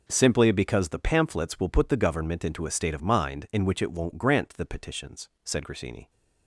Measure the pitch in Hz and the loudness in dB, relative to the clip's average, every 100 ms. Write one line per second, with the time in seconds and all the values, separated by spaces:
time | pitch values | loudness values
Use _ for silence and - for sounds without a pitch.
0 | _ - 131 117 113 98 95 104 87 92 | _ 4 4 8 6 6 2 0 0 -2
1 | - 160 160 82 78 - 90 - 151 131 | 2 2 2 -2 -4 -2 0 2 2 2
2 | 92 80 80 85 85 80 80 - 85 73 | 2 0 -4 -2 -4 -4 -6 -2 -2 -2
3 | 87 113 69 69 - 107 95 95 107 85 | 0 0 0 -8 -4 0 0 0 -2 -4
4 | 85 82 120 143 - - - - - - | -6 -2 2 2 0 -8 -8 -8 -10 -12
5 | - - - _ - 78 73 69 62 58 | -14 -16 -18 _ -8 -6 -6 -12 -12 -14
6 | - _ _ _ | -18 _ _ _